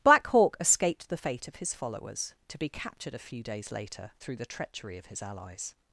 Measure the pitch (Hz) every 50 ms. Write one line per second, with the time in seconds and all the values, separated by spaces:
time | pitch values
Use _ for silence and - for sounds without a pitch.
0 | _ 277 294 285 - - - 240 208 - - - 170 - - - - 175 165 _
1 | - _ 175 - - 151 127 120 - - - - 180 - - - 139 117 107 101
2 | - 104 101 - - - - _ _ - - 147 156 147 - - - - - _
3 | - - 131 123 - - 131 120 110 - 107 104 104 - 117 107 104 98 - -
4 | 95 - _ _ - - 127 113 123 _ - - - - - - - 104 90 90
5 | - - 104 - 104 101 101 92 92 92 87 - - - - _ _ _